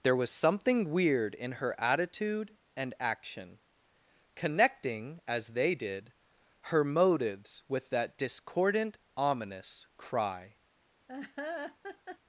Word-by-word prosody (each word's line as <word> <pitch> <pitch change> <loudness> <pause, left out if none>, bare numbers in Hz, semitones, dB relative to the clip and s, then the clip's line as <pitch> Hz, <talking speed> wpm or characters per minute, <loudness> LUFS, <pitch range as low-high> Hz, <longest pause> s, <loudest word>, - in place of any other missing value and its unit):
There 130 -1 +5
was 125 -1 +2
something 205 +4 +5
weird 140 - +2
in 125 +1 -7
her 125 - -4
attitude 210 - 0 0.2
and 135 -1 -5
action, - - -5 0.8
connecting, 130 +9 +1
as 120 -1 -2
they 125 +10 +2
did, 100 - -8 0.5
her 155 -2 +3
motives 145 - +1
with 130 0 -4
that 120 - -2
discordant, 200 - 0 0.2
ominous 110 -9 -2
cry. 95 +3 -4
135 Hz, 100 wpm, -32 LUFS, 115-180 Hz, 0.8 s, There